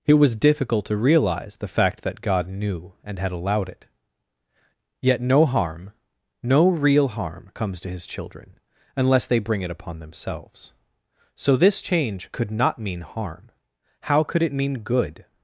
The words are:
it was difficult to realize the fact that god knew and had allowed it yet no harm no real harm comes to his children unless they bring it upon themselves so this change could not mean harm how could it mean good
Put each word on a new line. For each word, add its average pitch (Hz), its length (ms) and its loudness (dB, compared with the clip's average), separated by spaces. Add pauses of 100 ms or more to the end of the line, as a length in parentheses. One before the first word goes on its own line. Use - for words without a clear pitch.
it 151 100 6
was 143 200 4
difficult 117 520 2
to 107 100 0
realize 104 600 2
the 101 100 -8
fact - 340 0
that 98 200 -6
god 92 260 0
knew 95 460 -6 (100)
and 101 160 -8
had 92 120 -2
allowed 92 380 -2
it - 180 -18 (1160)
yet 123 180 2
no 131 260 4
harm 92 460 -2 (500)
no 139 260 4
real 143 400 4
harm 95 460 -8
comes 98 280 -4
to 92 80 -6
his 90 160 -8
children - 520 -12 (380)
unless 131 320 2
they 123 100 2
bring 104 240 -2
it 87 80 -4
upon 85 300 -10
themselves - 720 -12 (640)
so 135 200 2
this 185 260 2
change 123 500 -4
could 117 180 -4
not 117 280 0
mean 92 240 -6
harm 87 480 -8 (520)
how 151 220 2
could - 180 -2
it 160 100 0
mean 139 280 -4
good 107 460 -2 (180)